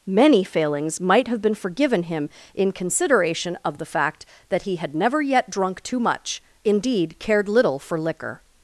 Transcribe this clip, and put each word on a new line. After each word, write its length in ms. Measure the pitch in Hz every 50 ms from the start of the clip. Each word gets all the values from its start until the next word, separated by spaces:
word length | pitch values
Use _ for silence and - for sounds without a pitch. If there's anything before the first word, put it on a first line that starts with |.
| _
Many 380 | 190 190 196 269 311 254 196 185
failings 560 | - - 170 156 151 147 143 151 160 156 -
might 280 | 180 185 185 240 262
have 140 | 226 240 220
been 140 | 202 214 220
forgiven 480 | - - 190 170 - 285 285 240 180 175
him 260 | 165 165 156 147 143 - - - - _
in 160 | - 190 190
consideration 840 | 185 - 180 180 - - 349 294 269 208 170 165 170 - - 180 170 - -
of 140 | 170 147
the 80 | - 160
fact 400 | - - 165 143 151 - _ - _ - - _ _
that 140 | 190 175 -
he 140 | 202 185
had 180 | 160 175 143 139
never 260 | 156 190 240 262 302
yet 300 | 302 269 262 254 - -
drunk 340 | 185 196 190 185 185 - _
too 160 | - 254 254
much, 420 | 233 185 131 - _ - - - _ _ _ _ _
indeed 560 | 214 202 208 - 262 254 196 165 160 - _
cared 300 | - - 214 208 202 208
little 300 | 208 233 247 170 135 143
for 200 | - - 175 160
liquor. 420 | 156 160 156 _ - 117 113 - _ _ _ _